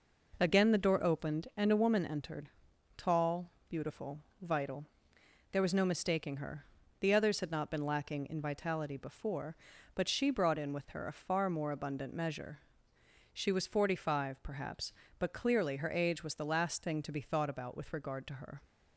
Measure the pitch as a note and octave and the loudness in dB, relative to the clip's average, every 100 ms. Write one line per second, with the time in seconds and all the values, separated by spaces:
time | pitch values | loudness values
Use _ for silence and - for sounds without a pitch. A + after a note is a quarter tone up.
0 | _ _ _ - F3 F#3+ A3 G#3+ F#3+ F#3+ | _ _ _ 0 6 8 8 6 4 4
1 | F3 D#3+ D#3 D3+ - - G#3 G#3+ A3+ A3 | 4 2 0 -2 -4 0 4 4 4 4
2 | E3 D3+ - D3+ D3 - - _ _ - | 0 -4 -6 -10 -12 -20 -20 _ _ -6
3 | - E3+ E3 F3 F3 _ _ E3 D3+ - | 2 4 2 0 -6 _ _ -4 -4 -6
4 | C3+ D3+ - _ E3+ D#3 C#3 C#3+ D3+ _ | -10 -10 -14 _ -2 -2 -2 -8 -12 _
5 | _ _ _ _ _ F#3+ F#3 G3 F#3 E3+ | _ _ _ _ _ 2 2 4 2 0
6 | - E3 D3+ C#3 C#3 D3 - - - _ | 0 -2 -2 -6 -8 -10 -14 -20 -20 _
7 | F#3+ G#3 G#3+ - E3 D#3+ D3 D3+ D3 D3 | 4 4 4 0 -2 -2 -2 -2 0 -2
8 | - C#3+ C#3 D#3 D3 C#3+ E3+ D#3+ D3 C#3 | -2 -6 -4 -4 -4 -4 -2 -2 -4 -8
9 | C3 - A3 E3 D3 - - - - - | -10 -6 -4 -4 -6 -10 -20 -20 -8 -2
10 | F#3 - C#4 B3+ F3 D3+ C#3+ C#3+ - - | 0 2 2 4 2 2 -2 -4 -6 -8
11 | - - - F#3+ G3 D#3+ D3 C#3+ C#3+ C#3 | -8 -8 -2 0 2 0 -2 -2 -4 -4
12 | C3+ - E3 D3+ C#3+ D3 _ _ _ _ | -6 -4 -4 -4 -10 -14 _ _ _ _
13 | _ - _ - - F#3 - G#3+ G3+ F#3 | _ -20 _ -2 0 0 0 2 2 2
14 | - D3 C#3 C3 - C#3 C3 - - - | 0 0 0 -6 -8 -6 -8 -8 -10 -12
15 | - - F3+ - A#3+ A#3+ D#3+ C3+ D#3+ E3+ | -20 -4 -4 0 2 2 2 -2 -2 2
16 | F3 E3 D#3 - D3+ D#3+ E3+ - F3 D#3 | 2 0 -6 -6 -2 0 0 -2 -2 -2
17 | D3 D3 - D#3 D3 B2+ B2 - C3 D#3 | -2 -8 -2 -2 0 -4 -8 -8 -8 -6
18 | C#3 C3+ C3 C3 - C#3+ - _ _ | -6 -8 -8 -10 -10 -14 -16 _ _